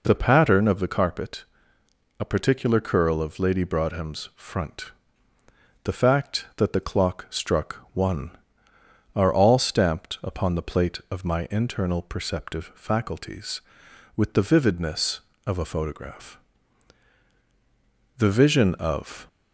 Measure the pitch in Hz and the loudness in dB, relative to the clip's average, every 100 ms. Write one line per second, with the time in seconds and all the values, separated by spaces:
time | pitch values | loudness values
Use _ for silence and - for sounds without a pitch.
0 | - 104 - 143 156 98 107 95 92 - | 0 0 4 4 6 4 4 0 -2 0
1 | 90 - 92 - _ _ _ _ _ _ | -2 -2 -12 -12 _ _ _ _ _ _
2 | _ _ - 101 - 131 123 113 - 98 | _ _ -4 0 0 0 2 0 2 2
3 | 82 80 78 - 95 92 87 80 80 82 | 2 0 -4 -2 0 0 0 0 -2 -4
4 | 80 76 - _ - 92 78 - - _ | -10 -10 -14 _ -8 -6 -6 -10 -18 _
5 | _ _ _ _ _ _ _ _ - - | _ _ _ _ _ _ _ _ -6 2
6 | 123 139 - - - - 104 95 - - | 4 4 0 -10 -10 -2 0 0 -2 0
7 | 92 - - - - 82 - - - 92 | 0 0 -12 -10 -2 -2 -2 -16 -10 -2
8 | 95 82 80 - _ _ _ _ _ _ | -2 -2 -8 -16 _ _ _ _ _ _
9 | _ 107 92 64 104 127 - - 90 80 | _ 0 2 6 6 4 2 2 2 0
10 | - - 95 - 92 85 - 90 87 - | -6 -12 -10 -4 -2 -2 -2 0 0 -4
11 | _ 92 90 85 - 104 120 - 90 87 | _ -8 -4 -4 -4 -4 -4 -2 -2 -2
12 | - 87 - 82 - 82 - - - 110 | -4 -10 -6 -8 -6 -10 -10 -16 -4 -4
13 | 113 - - 101 - - _ _ - - | -4 -10 -12 -14 -12 -12 _ _ -20 -20
14 | - - 104 - 95 160 123 87 82 78 | -12 -4 0 0 4 4 4 0 -6 -4
15 | - - _ _ - 90 80 80 78 - | -6 -6 _ _ -6 -4 -4 -4 -6 -8
16 | 69 - - - _ _ _ _ _ _ | -16 -16 -20 -20 _ _ _ _ _ _
17 | _ _ _ _ _ _ _ _ _ _ | _ _ _ _ _ _ _ _ _ _
18 | _ - 107 104 147 143 98 - 82 73 | _ 0 2 6 4 6 2 2 -2 -4
19 | - - - _ _ | -6 -20 -20 _ _